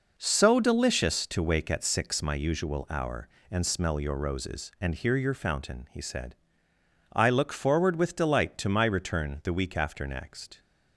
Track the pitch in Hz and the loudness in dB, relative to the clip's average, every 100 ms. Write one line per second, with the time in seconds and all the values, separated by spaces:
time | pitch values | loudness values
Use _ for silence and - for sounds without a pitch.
0 | _ _ - - 214 254 233 233 247 226 | _ _ -2 6 6 6 4 4 4 4
1 | 80 - - - 82 80 - 82 - - | 0 0 -4 -2 2 0 0 -4 -2 -2
2 | - - 76 73 78 78 82 71 67 73 | -2 -4 -2 -2 -2 -2 -2 -4 -4 -6
3 | 64 60 - _ _ 90 87 - 85 76 | -6 -8 -12 _ _ -2 -2 -2 -2 0
4 | 73 69 71 67 - - - _ 90 78 | -2 -2 -2 -4 -6 -10 -14 _ -4 -2
5 | 117 131 131 131 95 71 - 64 60 - | 0 0 -2 -2 -2 -4 -6 -12 -12 -12
6 | - - 62 - _ _ _ _ _ _ | -8 -8 -10 -16 _ _ _ _ _ _
7 | _ - 117 123 143 - 135 156 185 165 | _ 2 4 4 0 0 2 4 4 2
8 | 170 - 160 139 - - 101 101 113 95 | -2 0 2 2 2 -2 0 2 2 2
9 | - 85 76 71 - 87 92 85 76 - | 0 -2 -2 -4 -2 -2 -2 -2 -4 -4
10 | 71 65 - - - - _ _ _ | -6 -6 -10 -18 -18 -20 _ _ _